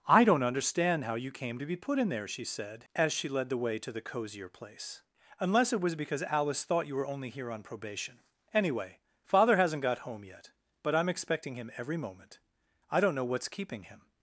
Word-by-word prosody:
"I 220 - +11
don't 185 - +6
understand 135 +5 +2
how 115 - -2
you 125 +4 -5
came 125 -3 -6
to 140 - -5
be 175 +4 -3
put 275 +10 -2
in 245 -5 +3
there," 105 - -3
she - - -6
said, 110 +4 -7
as 160 -2 +4
she 160 - -1
led 135 -2 -2
the 130 - -1
way 120 -2 -1
to - - -7
the 115 -2 -7
cozier 105 -6 -8
place, - - -12 0.4
"unless 235 +7 +4
it 230 - +2
was 175 -2 0
because 150 -2 -3
Alice 145 -2 0
thought 170 -1 +1
you 140 - -8
were 135 0 -1
only 140 -3 -6
here 125 0 -8
on 110 -3 -8
probation, 110 +2 -8 0.3
anyway. 135 - 0 0.2
Father 215 +4 +7
hasn't 165 -6 +3
got 125 -2 0
home 110 -5 -10
yet, 95 -1 -19 0.3
but 150 - +1
I'm 165 +3 +4
expecting 160 -6 -2
him 120 -1 -10
every 145 +7 -4
moment; 95 - -10 0.5
I 165 - +3
don't 190 -6 +4
know 130 - -1
what's 125 0 -2
keeping 195 - -8
him. 85 - -20
135 Hz, 220 wpm, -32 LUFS, 120-170 Hz, 0.5 s, I